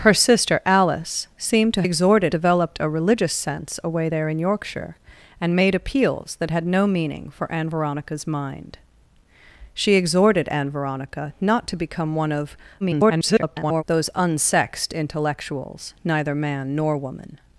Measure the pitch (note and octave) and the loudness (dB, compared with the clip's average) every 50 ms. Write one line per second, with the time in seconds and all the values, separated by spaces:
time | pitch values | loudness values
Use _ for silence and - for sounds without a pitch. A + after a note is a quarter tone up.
0 | - A3 F#3+ - - - A#3+ - - - E3 - _ F#3+ F#3+ F#3+ F#3+ E3 D3 D#3+ | 6 6 6 6 6 4 4 4 4 0 0 0 _ 4 4 4 4 4 2 -2
1 | E3 - - - - _ _ _ - - A#3 A3 A3 A3+ - G3 F3+ F3+ F3 D3+ | -6 -8 -8 -8 -8 _ _ _ -4 0 2 2 2 2 2 0 0 0 0 2
2 | F3+ F#3 G#3+ G#3+ F3+ D3+ F#3 D#3+ E3+ F3 F3 F3 E3+ D#3+ - - D3+ D#3 D3+ D#3+ | 4 6 6 6 4 2 0 2 2 4 4 4 2 0 -2 -4 -4 -2 -2 0
3 | D#3+ F#3+ A#3+ A#3 F#3 D#3 - - - D#3 C#3+ D#3 D#3+ - - - - E3 D#3+ E3 | 2 2 2 2 2 -2 -2 -4 -4 -4 -6 -6 -8 -10 -10 -8 -6 -4 -2 -2
4 | D#3+ D#3+ D#3+ D#3 D#3 D#3 D#3 D#3+ E3 F#3 G#3 G#3 - - - - - - - _ | -2 -2 -2 -2 -2 -2 -2 -2 0 0 -2 -2 -4 -10 -10 -10 -10 -10 -14 _
5 | _ - - - - - - - F3 E3+ F3 F3+ F#3+ F#3+ F#3 F3+ - - - C#4 | _ -20 -20 -20 -20 -20 -8 -4 -2 0 2 4 4 4 2 0 -2 -2 0 2
6 | B3 E3 C3+ - - - - _ E3 D#3 D#3+ E3+ E3 F3 F3+ F#3+ G3+ G#3 F#3+ F3 | 2 2 0 -2 -8 -12 -6 _ -4 -2 -2 -2 0 0 2 2 2 2 2 0
7 | D#3+ D3+ C#3+ D#3 - D3 - - - - E3 E3 D#3+ D#3+ D#3+ D#3+ D#3 D3 C#3+ D3 | -2 -2 -6 -8 -12 -16 -8 -8 -6 -4 -4 -4 -4 -4 -2 -2 -2 -2 -4 -6
8 | - - D#3 D3+ - D#3+ D3+ C#3+ C#3 C3+ C3+ - - - - - _ _ _ _ | -6 -8 -10 -8 -6 -4 -4 -4 -4 -6 -8 -12 -14 -18 -20 -20 _ _ _ _
9 | _ _ _ _ _ _ _ _ - - - - - - _ - - G#3+ G3+ F#3+ | _ _ _ _ _ _ _ _ -20 -20 -20 -20 -20 -14 _ -2 2 4 4 4
10 | F3+ D#3+ E3 F3+ G3 G#3+ G#3 F3+ C#3+ - - D3 C#3 C#3 C#3+ C#3+ C#3 C#3 C3+ C3 | 4 2 2 4 4 4 4 2 0 0 -2 -2 -2 -2 -4 -4 -4 -4 -4 -6
11 | C3+ - - D3 D3+ D3 - _ F#3+ G3 A3+ A#3+ - - - E3 E3+ - - - | -8 -10 -8 -10 -10 -10 -6 _ 2 2 2 2 0 -6 -6 -6 -8 -6 -4 -4
12 | E3 D#3 D#3 D#3 D#3 D3+ D3+ D3 D3 D3 - - - - - _ G3 F#3 D#3+ D3 | -4 -2 -2 -2 -2 -2 -2 -4 -4 -8 -10 -20 -20 -20 -10 _ -2 -2 2 4
13 | G3+ A3 E3+ E3 - - G3 A3+ E3 D3+ - D#3 D#3+ D3+ D#3+ D#3+ D#3 - E3 E3 | 4 4 4 2 2 2 2 2 2 0 -4 -4 -2 0 0 0 0 0 0 0
14 | D3+ - - F#3+ F3+ F3 D#3+ D3 - - - E3+ B2 - - - - - - E3 | 0 -2 0 0 0 2 2 0 0 2 2 2 2 0 -4 -8 -8 -6 -4 -4
15 | D3+ C#3+ - D#3 D3+ D3+ C#3+ - - - D3+ C3+ - - - - - - - _ | -4 -4 -2 -2 -2 -2 -2 -4 -8 -8 -8 -8 -8 -10 -14 -16 -16 -18 -18 _
16 | - F3 D#3+ D3+ D3 D3 C#3+ D3 D3+ D3 C#3+ C#3 C3+ C3+ C#3+ D3+ D#3 D#3 D3+ C#3 | -2 -2 0 0 0 0 -2 -2 -2 -2 -4 -4 -4 -4 -2 -2 0 0 -2 -2
17 | C#3 C3 - - - - - - _ _ _ | -4 -8 -10 -12 -16 -18 -20 -20 _ _ _